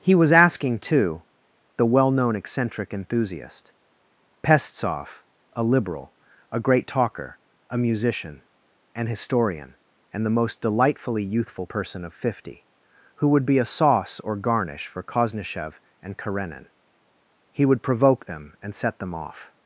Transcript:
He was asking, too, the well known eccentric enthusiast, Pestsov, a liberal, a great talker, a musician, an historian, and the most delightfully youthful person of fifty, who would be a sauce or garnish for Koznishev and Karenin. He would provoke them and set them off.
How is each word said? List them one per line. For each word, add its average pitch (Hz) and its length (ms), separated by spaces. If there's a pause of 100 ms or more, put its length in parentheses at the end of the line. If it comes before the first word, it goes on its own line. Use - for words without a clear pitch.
He 190 120
was 160 180
asking, 165 460
too, 90 460 (520)
the 120 80
well 131 240
known 127 260
eccentric 110 560
enthusiast, 98 800 (720)
Pestsov, - 840 (280)
a 117 100
liberal, 95 500 (380)
a 120 80
great 127 280
talker, 107 500 (320)
a 123 60
musician, 110 640 (540)
an 117 120
historian, 101 680 (400)
and 107 100
the 110 120
most 117 260
delightfully 117 600
youthful 98 420
person 95 420
of 85 80
fifty, - 540 (480)
who 147 140
would 143 160
be 139 120
a 123 80
sauce 127 540
or 107 160
garnish 101 500
for - 160
Koznishev 98 760 (200)
and 98 160
Karenin. 92 520 (840)
He 143 140
would 135 160
provoke 131 440
them 76 360
and 101 140
set - 240
them 90 160
off. - 360 (140)